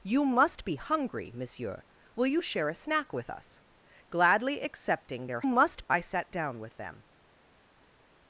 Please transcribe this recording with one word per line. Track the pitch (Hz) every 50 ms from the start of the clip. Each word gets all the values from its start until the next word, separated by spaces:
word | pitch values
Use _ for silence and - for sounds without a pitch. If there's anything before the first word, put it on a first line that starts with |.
| -
"You | 190 226 277 294
must | 269 247 240 247 240 - - -
be | 202 151
hungry, | 131 - - 302 320 277 - - 113 87 - 113
monsieur. | 120 127 117 - - 120 101 92 90 - _ _ _ - - _
Will | 226 247
you | 269 277 330
share | - - - 190 156 147
a | 170
snack | - - 302 311 311 277 _ -
with | 127 - -
us?" | - - - - - - _ _ _ _ _ _ - - - _
Gladly | - 170 175 170 190 214 240 269 285 -
accepting | - 254 - - - - 170 - _ - 135 120 127
their | 127 123 120 269
must, | 269 240 247 294 339 - - -
I | - - 175
sat | 165 - - 180 - -
down | - 180 156 143 120 113
with | 107 113 -
them. | - 104 87 82 98 - _ _ _ _ _ _ _ _ _ _ _ _ _ _ _ _ _ _ _ _ _ _ _ _